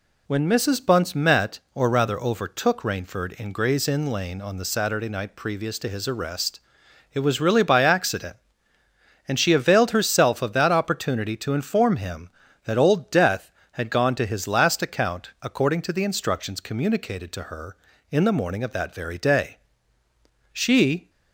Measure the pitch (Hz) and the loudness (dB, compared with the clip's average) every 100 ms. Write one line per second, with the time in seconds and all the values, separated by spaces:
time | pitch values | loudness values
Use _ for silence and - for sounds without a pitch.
0 | _ _ _ 139 156 233 294 254 - 180 | _ _ _ 0 2 2 2 0 4 2
1 | 180 - 160 131 104 - _ 139 123 120 | 2 0 4 4 2 -8 _ -2 2 4
2 | 110 101 127 113 98 - 240 233 117 98 | 2 0 -2 -4 -6 -2 0 0 -2 -4
3 | 90 98 90 - 104 95 113 139 - 143 | -4 -6 -6 -8 -10 -2 0 0 0 -2
4 | 151 104 90 95 101 95 90 117 107 107 | -2 -4 -6 -8 -8 -8 -6 -2 -2 -2
5 | 110 101 101 - 110 101 110 107 117 101 | -4 -6 -8 -8 -8 -6 -8 -6 -8 -6
6 | 135 120 82 90 - - _ _ _ _ | -6 -6 -6 -6 -8 -8 _ _ _ _
7 | _ 139 143 131 160 226 185 127 139 180 | _ -2 -2 0 2 2 4 4 4 2
8 | - 95 87 - _ _ _ _ _ _ | -2 -6 -8 -16 _ _ _ _ _ _
9 | _ _ - 131 - 156 123 202 233 220 | _ _ -6 0 4 4 6 6 6 2
10 | - - 139 117 120 120 160 165 - 160 | 2 4 4 2 -2 2 2 2 0 -4
11 | - 123 104 113 - 143 - 202 240 147 | -2 -2 -4 -6 -2 -4 0 2 2 2
12 | 95 82 87 _ _ _ - 113 160 202 | -4 -8 -14 _ _ _ -4 4 4 4
13 | 131 165 151 95 - _ _ - 113 123 | 2 4 4 2 -8 _ _ -8 -2 2
14 | 123 127 110 107 98 107 160 - 170 - | 2 0 -4 -4 -2 2 2 2 -6 -2
15 | 104 87 - _ 123 - 135 165 - 175 | -4 -4 -14 _ -12 -2 0 0 -4 -4
16 | 202 190 - 90 - 98 - 110 180 226 | -4 -4 -2 -4 -6 -12 -8 -4 -2 -2
17 | - 95 87 - 82 80 82 - _ _ | -4 -10 -10 -12 -12 -12 -14 -18 _ _
18 | _ 143 208 185 87 98 120 92 80 - | _ 0 2 0 -2 -4 -6 -6 -6 -8
19 | 82 90 139 139 - - _ _ _ _ | -10 -2 2 2 0 -12 _ _ _ _
20 | _ _ _ _ _ - - 254 139 165 | _ _ _ _ _ -6 2 4 4 0
21 | _ _ _ | _ _ _